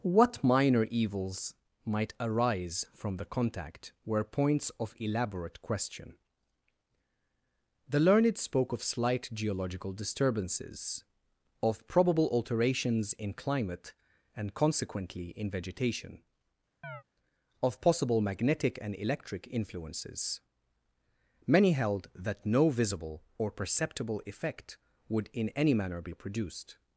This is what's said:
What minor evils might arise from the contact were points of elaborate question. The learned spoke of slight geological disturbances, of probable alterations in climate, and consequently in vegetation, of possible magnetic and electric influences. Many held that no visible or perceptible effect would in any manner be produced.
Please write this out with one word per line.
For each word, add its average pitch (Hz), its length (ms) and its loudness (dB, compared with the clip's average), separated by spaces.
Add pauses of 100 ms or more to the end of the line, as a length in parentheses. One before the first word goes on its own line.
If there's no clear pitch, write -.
What 214 400 4
minor 127 420 6
evils 98 680 -2 (320)
might 107 340 -2
arise 110 720 0
from 98 260 -4
the 95 80 -6
contact - 680 -4 (100)
were 110 200 0
points 143 560 0
of 110 180 -6
elaborate 107 640 -4
question. - 540 -6 (1700)
The 143 140 0
learned 208 380 6
spoke - 340 0
of 120 100 -2
slight 123 520 -2
geological 98 580 -2
disturbances, - 1120 -4 (580)
of 113 260 0
probable 175 440 4
alterations 117 840 2
in 104 180 -6
climate, 120 600 -4 (440)
and 101 160 -4
consequently 95 760 -2
in 104 200 -4
vegetation, 92 720 -6 (1400)
of 127 200 -2
possible 120 400 2
magnetic 117 580 0
and 104 160 -6
electric 104 520 -6
influences. - 920 -8 (1040)
Many 180 260 6
held 107 440 0
that 101 300 -6
no 131 240 4
visible 95 520 -2 (160)
or 107 140 -2
perceptible 110 720 -4
effect - 520 -10 (320)
would 110 240 0
in 110 160 -2
any 147 240 2
manner 92 260 0
be 85 140 -10
produced. 101 640 -8 (180)